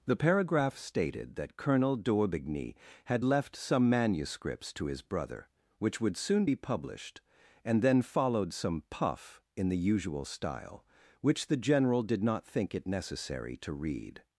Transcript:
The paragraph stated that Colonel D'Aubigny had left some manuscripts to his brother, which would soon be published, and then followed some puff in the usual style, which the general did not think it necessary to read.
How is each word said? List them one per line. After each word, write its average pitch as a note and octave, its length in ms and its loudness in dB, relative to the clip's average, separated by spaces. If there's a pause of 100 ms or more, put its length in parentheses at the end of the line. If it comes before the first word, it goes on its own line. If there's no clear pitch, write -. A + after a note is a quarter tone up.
The C3 100 2
paragraph D#3 640 2
stated B1+ 580 -4
that - 220 -10
Colonel C3+ 400 2
D'Aubigny E2 760 0 (300)
had B2 200 0
left C3+ 340 0
some B2+ 320 2
manuscripts G#2 840 0
to - 120 -6
his C#2 160 -4
brother, C2+ 480 -8 (300)
which G#2+ 200 -2
would G#2+ 180 2
soon G3+ 280 2
be C#3 140 4
published, C#2 640 -6 (440)
and A2+ 160 4
then B2+ 220 6
followed A2+ 500 0
some E2+ 380 -2
puff - 500 -6 (160)
in F#2+ 120 0
the F#2 100 2
usual F2+ 460 0
style, - 600 -10 (360)
which D3 260 0
the D3+ 100 0
general B2 460 2
did G#2+ 220 0
not A2+ 200 0
think - 300 -4
it F#2 120 -6
necessary C#2 720 -6
to - 140 -8
read. C#2 520 -6 (140)